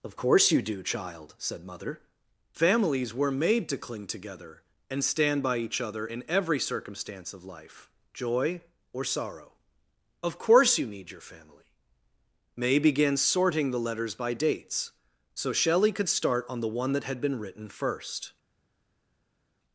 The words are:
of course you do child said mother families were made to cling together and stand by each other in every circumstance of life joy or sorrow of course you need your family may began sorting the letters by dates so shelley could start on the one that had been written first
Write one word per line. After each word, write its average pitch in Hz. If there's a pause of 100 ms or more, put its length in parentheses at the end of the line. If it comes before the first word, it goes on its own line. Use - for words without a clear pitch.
of 107
course 147
you 131
do 101
child 90
said 87
mother 113 (520)
families 160
were 139
made 175
to 135
cling 107
together 90 (260)
and 135
stand 147
by 127
each 117
other 110
in 117
every 165
circumstance 101
of 92
life 80 (220)
joy 127 (320)
or 131
sorrow 95 (680)
of 170
course 240
you 143
need 101
your 90
family 78 (840)
may 123
began 143
sorting 156
the 123
letters 113
by 120
dates 123 (420)
so 127
shelley 180
could 196
start 123
on 123
the 113
one 123
that 139
had 131
been 139
written 104
first - (1400)